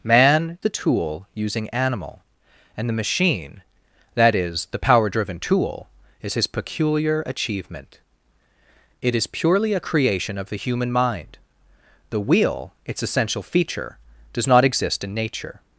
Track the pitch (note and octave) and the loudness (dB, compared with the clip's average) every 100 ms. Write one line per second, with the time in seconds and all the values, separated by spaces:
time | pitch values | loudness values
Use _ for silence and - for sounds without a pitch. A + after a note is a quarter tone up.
0 | A2+ A#2+ C3+ D#3 E3 E3+ G#3+ - E3+ A2+ | 4 6 6 4 0 -4 -4 0 0 2
1 | D#2+ D#2+ - - G#2+ A2 A2 A#2+ C3 A#2 | 0 -6 -10 -6 -4 -4 -4 -2 -2 -2
2 | E2 - _ _ _ _ _ - A#2 A2+ | -8 -14 _ _ _ _ _ -6 -2 -2
3 | G#2+ - F#3 G#2+ C#2+ - _ _ _ _ | -2 0 0 0 -8 -18 _ _ _ _
4 | _ - A#2 G#2 F2 E2+ - - - A#2+ | _ 4 4 4 -2 -4 -8 -4 4 4
5 | G#2+ A2 G#2 F2 - F#3+ F#2 - - - | 4 -2 -4 -6 0 0 0 -6 -14 -20
6 | - _ G2+ A#2+ A2+ - - - D3+ D3+ | -20 _ -6 -2 -2 -4 -8 -2 0 2
7 | D#3 D#3 D#3 - - G2 - D#2 C#2 - | 0 -2 -4 -6 -4 -4 -6 -14 -14 -20
8 | _ _ _ _ _ _ _ _ _ _ | _ _ _ _ _ _ _ _ _ _
9 | B2+ A#2 - - D#3+ F#3+ G#3+ G3 - D#3+ | 0 0 -2 -2 2 2 2 -2 0 2
10 | B2+ F#2+ - G2+ G2 G#2 B2 B2 B2 B2 | 2 0 -4 -6 -6 -6 -4 -2 0 0
11 | B2 G2 D#2+ - _ _ _ _ _ _ | 0 -2 -10 -20 _ _ _ _ _ _
12 | _ G#2+ G#2 G3+ D3 C2 - _ - G#2+ | _ -4 2 4 4 0 -10 _ -10 -6
13 | A2+ - A2 A2 - F#3 - - A#1+ - | -2 -2 -2 -4 0 0 0 -4 -8 -12
14 | - - - - C3+ B2+ C3 - F#2+ - | -20 -20 -8 -4 6 6 6 2 -2 -4
15 | G2 G#2+ A2 - - - _ | -6 -4 -6 -6 -12 -14 _